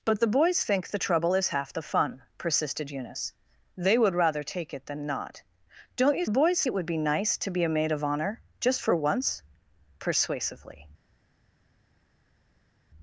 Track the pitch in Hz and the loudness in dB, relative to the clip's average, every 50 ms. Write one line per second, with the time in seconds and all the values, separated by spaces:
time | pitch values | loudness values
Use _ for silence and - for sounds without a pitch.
0 | _ 226 220 208 233 214 208 269 320 359 349 - - - 202 190 175 - - 196 | _ 0 2 2 2 2 4 4 4 4 2 0 0 0 0 0 0 -4 -4 -4
1 | - - 180 160 165 170 185 190 185 - - 139 139 - - 160 156 - - 180 | 0 0 2 2 2 2 2 2 0 0 -2 -2 -4 -2 -6 -8 -6 0 2 2
2 | 151 135 117 135 - _ _ - - 170 151 - 156 147 - - 147 143 143 135 | 2 2 -2 -10 -18 _ _ -6 -4 -2 0 0 -2 -4 -4 -6 -6 -6 -6 -6
3 | 123 104 131 - - - _ _ _ _ _ _ _ _ _ - 175 185 214 247 | -8 -8 -8 -8 -10 -10 _ _ _ _ _ _ _ _ _ -2 0 2 4 4
4 | 233 196 175 175 170 160 147 151 147 - - 185 160 - - 135 _ - 113 151 | 4 4 4 4 2 2 2 0 -6 -4 -6 -6 -6 -6 -8 -10 _ -8 -8 -6
5 | 147 147 139 117 87 - - - _ _ _ _ _ _ - - - _ _ - | -4 -4 -4 -4 -6 -8 -12 -18 _ _ _ _ _ _ -20 -20 -20 _ _ 2
6 | 254 285 285 320 359 214 208 262 302 339 359 - - 277 175 196 170 160 165 160 | 2 2 4 2 0 2 4 4 4 4 4 2 0 0 -2 -2 -2 -2 -2 0
7 | 151 151 147 170 214 - - - - 196 175 180 170 160 160 156 156 156 160 147 | 2 2 2 2 0 -2 -4 -4 -4 -4 0 0 0 2 2 2 2 0 0 0
8 | 147 143 147 147 156 190 226 - _ _ _ _ - 247 262 - - - 185 165 | 0 -2 0 0 -2 -4 -6 -8 _ _ _ _ 0 0 0 0 0 0 0 2
9 | 147 147 170 247 - - - - - - - _ _ _ _ _ - _ _ _ | 2 0 0 0 -2 -4 -6 -6 -14 -20 -20 _ _ _ _ _ -20 _ _ _
10 | - 180 156 - - - 151 127 - - - - - - - - 73 76 - _ | -4 -2 0 0 -2 -2 -4 -6 -6 -8 -8 -10 -14 -16 -16 -16 -18 -20 -20 _
11 | _ _ _ _ _ _ _ _ _ _ _ _ _ _ _ _ _ _ _ _ | _ _ _ _ _ _ _ _ _ _ _ _ _ _ _ _ _ _ _ _
12 | _ _ _ _ _ _ _ _ _ _ _ _ _ _ _ _ _ _ - 76 | _ _ _ _ _ _ _ _ _ _ _ _ _ _ _ _ _ _ -20 -20